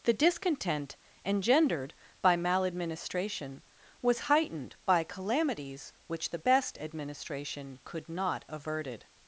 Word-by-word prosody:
The 235 - +5
discontent 230 - +1 0.3
engendered 200 - +3 0.3
by 180 -2 +7
maladministration 175 -3 -1 0.4
was 245 -1 +3
heightened 290 - +2
by 180 -3 +5
calamities 190 - -2
which 165 -1 -3
the 170 - -4
best 255 - +3
administration 145 -3 -7
could 165 -1 -8
not 185 +3 -2
averted. 155 -5 -6
170 Hz, 105 wpm, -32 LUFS, 150-210 Hz, 0.4 s, by